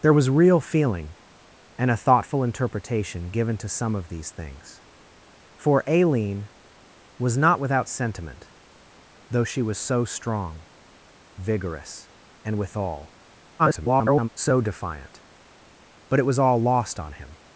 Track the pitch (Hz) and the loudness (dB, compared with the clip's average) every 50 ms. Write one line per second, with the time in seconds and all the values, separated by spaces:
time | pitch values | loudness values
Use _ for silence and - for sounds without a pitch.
0 | - 151 151 147 131 131 135 151 175 185 180 165 - - - 156 147 127 98 87 | 6 6 6 6 6 4 6 6 8 8 6 6 2 2 0 2 2 2 0 -2
1 | 78 76 85 - - - - - - - - - - - - - 123 127 117 107 | -6 -10 -14 -18 -20 -20 -20 -20 -20 -20 -20 -20 -20 -18 -4 -2 0 0 0 2
2 | - 143 127 117 104 - - 139 127 120 110 - 131 117 - 104 - - 123 110 | 4 4 4 4 2 -2 -2 -2 -2 -2 -2 -2 -4 -4 -4 -6 -6 -2 -4 -4
3 | 101 - - 90 85 90 98 113 113 113 113 101 - 101 - - 120 110 107 101 | -4 -4 -8 -8 -8 -4 -2 -2 -2 -2 -2 -4 -6 -8 -6 -4 -2 -2 -2 -4
4 | 90 82 85 82 80 - - - 82 71 67 69 - - - - - - - - | -6 -8 -12 -12 -12 -12 -12 -12 -12 -12 -14 -16 -20 -20 -20 -20 -20 -20 -20 -20
5 | - - - - - - - - - - - - - 151 143 135 - 139 156 175 | -20 -20 -20 -20 -20 -20 -20 -20 -20 -20 -20 -4 0 2 2 2 2 2 2 4
6 | 180 165 143 117 107 101 98 101 104 104 - - - - - - - - - - | 4 4 2 0 0 -2 -4 -6 -10 -12 -16 -20 -20 -20 -20 -20 -20 -20 -20 -20
7 | - - - - 123 123 113 131 151 165 175 - 139 127 139 131 120 - - - | -20 -20 -10 -4 -2 -2 0 2 2 2 2 2 0 0 0 -2 -2 -2 -6 -4
8 | 127 113 101 - 85 76 - - - - - - - - - - - - - - | -4 -4 -4 -8 -12 -12 -14 -18 -20 -20 -20 -20 -20 -20 -20 -20 -20 -20 -20 -20
9 | - - - - - - 117 120 117 - - 135 120 110 104 - - - 131 120 | -20 -20 -20 -20 -12 -4 -2 -2 -2 0 -2 -2 -2 -2 -4 -6 -4 -2 0 0
10 | 120 - - - - 117 110 104 95 82 78 78 80 - - - - - - - | 0 -2 -6 -8 -6 -4 -4 -4 -4 -6 -10 -14 -18 -20 -20 -20 -20 -20 -20 -20
11 | - - - - - - - - 92 107 110 98 92 90 80 76 - - - - | -20 -20 -20 -20 -20 -20 -16 -8 -4 -2 -2 -2 -2 -6 -8 -8 -12 -16 -18 -18
12 | - - - - - - - - - 107 107 104 101 - - 110 98 90 80 71 | -20 -20 -20 -20 -20 -20 -20 -12 -8 -6 -4 -4 -4 -6 -6 -6 -6 -4 -6 -8
13 | 78 - - - - - - - - - - - 160 143 - - 76 120 127 135 | -12 -18 -20 -20 -20 -20 -20 -20 -20 -20 -2 0 2 2 2 0 -2 2 2 2
14 | 117 117 143 147 117 113 - - - 156 131 131 113 107 92 - - 87 78 71 | 4 4 2 2 2 -2 -6 -4 0 0 2 2 0 -2 -6 -6 -8 -10 -10 -10
15 | 65 - - - - - - - - - - - - - - - - - - - | -16 -20 -20 -20 -20 -20 -20 -20 -20 -20 -20 -20 -20 -20 -20 -20 -20 -20 -20 -20
16 | - - 135 139 127 135 131 127 135 131 123 113 113 120 127 123 113 - - - | -6 0 0 2 2 2 2 4 4 4 4 4 2 2 2 2 0 -2 -8 -10
17 | 80 76 69 - 69 67 73 - - - - | -10 -12 -12 -14 -16 -18 -20 -20 -20 -20 -20